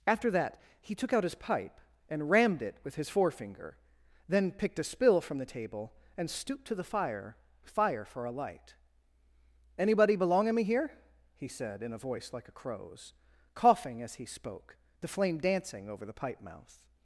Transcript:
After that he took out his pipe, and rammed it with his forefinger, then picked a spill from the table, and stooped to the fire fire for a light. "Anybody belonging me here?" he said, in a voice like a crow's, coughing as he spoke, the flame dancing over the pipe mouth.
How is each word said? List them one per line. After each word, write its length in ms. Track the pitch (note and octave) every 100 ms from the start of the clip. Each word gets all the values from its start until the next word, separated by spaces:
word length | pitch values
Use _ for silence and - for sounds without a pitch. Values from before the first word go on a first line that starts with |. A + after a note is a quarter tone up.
| -
After 240 | A3+ A#3+
that 280 | F3+ C3+ - - _
he 140 | -
took 180 | G3+ B3+
out 100 | A#3+
his 120 | F3+
pipe, 440 | - - F3 - - - _ _
and 200 | D3+ D3+
rammed 320 | G#3 A#3 D#3
it 160 | G#2+ -
with 120 | C#3
his 120 | D3+ D3
forefinger, 720 | G3+ F3+ - G2+ F#2+ D#2+ - _ _ - _ -
then 240 | G3 F#3+
picked 280 | - G#3 -
a 40 |
spill 380 | D3 - B3+ F3+
from 160 | - C#3+
the 80 |
table, 480 | B2+ B2+ A2 G#2 G#2+ - - -
and 120 | E3+
stooped 360 | - - C4+
to 100 | -
the 80 | G#3
fire 540 | F3 G#3+ D#3+ G#2 G2 - _ _
fire 420 | - - G#3+ A#2
for 220 | G#2 C3
a 60 | A#2+
light. 420 | B2 B2+ E2+ - - _ _ _ _ _ _ _ _ _ -
"Anybody 380 | G3 G#3+ G#3
belonging 400 | G#3 F3+ F3+ A3
me 80 | A3+
here?" 340 | G#3 A#3+ D#4 - _ _ _
he 120 | _ C3
said, 360 | - A#2 G2+
in 100 | A#2
a 60 | A2+
voice 340 | C3 A2+ -
like 140 | B2 -
a 100 | -
crow's, 560 | C3 G#2+ F2+ F2 - _ _ _ _
coughing 480 | - A#3+ A3 C#3 A#2
as 140 | A#2+
he 100 | -
spoke, 500 | B2 - - F#2+ - - _ _
the 60 | F3
flame 300 | - F#3+ D#3+
dancing 500 | F#3 F#3+ - G#2+ G2+
over 160 | G2+
the 160 | G#2 -
pipe 220 | C3 A2+
mouth. 460 | F#2 E2 - - _ _